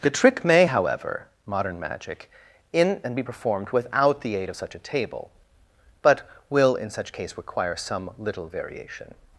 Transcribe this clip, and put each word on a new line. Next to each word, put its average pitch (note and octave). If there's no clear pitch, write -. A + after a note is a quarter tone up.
The C#3+
trick C4
may, E3+
however, G2+
MODERN F#2+
MAGIC. -
in F3
and A#2+
be C3
performed A2
without C#3
the A2
aid F#2+
of F2+
such -
a -
table, G#2
but C#3+
will, C3+
in G#2+
such -
case, F#2
require F2+
some F#2+
little G2
variation. -